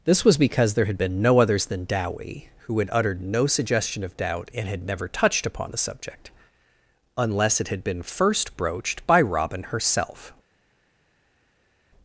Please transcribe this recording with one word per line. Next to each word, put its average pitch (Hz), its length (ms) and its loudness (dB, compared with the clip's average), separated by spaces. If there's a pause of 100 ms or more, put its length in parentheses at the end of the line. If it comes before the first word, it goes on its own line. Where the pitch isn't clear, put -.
This 175 200 4
was 185 120 8
because 120 360 2
there 110 120 2
had 98 120 -4
been 95 240 0
no 123 180 6
others 104 260 4
than 92 200 -6
Dowie 90 640 -6 (180)
who 110 140 -2
had 98 120 -2
uttered 104 300 0
no 110 240 0
suggestion 113 580 -2
of 87 140 -10
doubt 87 360 -4
and 113 140 -6
had 92 180 -6
never 95 220 -4
touched - 380 0
upon - 260 -6
the - 80 -8
subject - 540 -10 (840)
unless 107 420 2
it 104 80 -2
had 98 140 -4
been 90 200 -4
first - 560 -2
broached 87 480 -4
by 170 160 6
Robin 87 420 0
herself. - 720 -4 (1700)